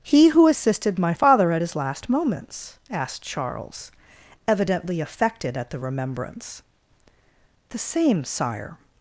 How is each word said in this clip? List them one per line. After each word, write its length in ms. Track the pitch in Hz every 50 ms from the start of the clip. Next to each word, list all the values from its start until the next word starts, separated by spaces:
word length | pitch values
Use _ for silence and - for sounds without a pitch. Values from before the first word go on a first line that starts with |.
| _
"He 260 | - - 294 311 330
who 180 | 302 330 330
assisted 500 | 320 302 - - 226 208 - - 214 185
my 160 | 180 180 170
father 400 | 170 - 285 277 269 220 185 170
at 120 | 170 165
his 140 | 170 170 -
last 340 | 151 139 135 139 - - -
moments?" 640 | 247 294 349 277 175 - - _ - - - - - _ _ _
asked 320 | 240 165 131 - - - -
Charles, 680 | - - 156 135 123 117 113 104 - - - - - _ _ _ _ - - - - - _ _
evidently 540 | - 220 190 202 170 185 170 - 175 180 165
affected 560 | 151 - - - 226 226 - _ - 127 120
at 140 | 123 127 -
the 80 | - 127
remembrance. 840 | 127 131 135 135 131 131 131 123 - - - 240 - - - - _ _ _ _ _ _ _ _ _ _ _ _ _ _ _ _ _ _ _ _ _ _
"The 80 | - 226
same, 440 | - - - 330 330 302 220 160 127
sire." 520 | - - - 151 120 113 104 104 - 165 _ _ _ _ _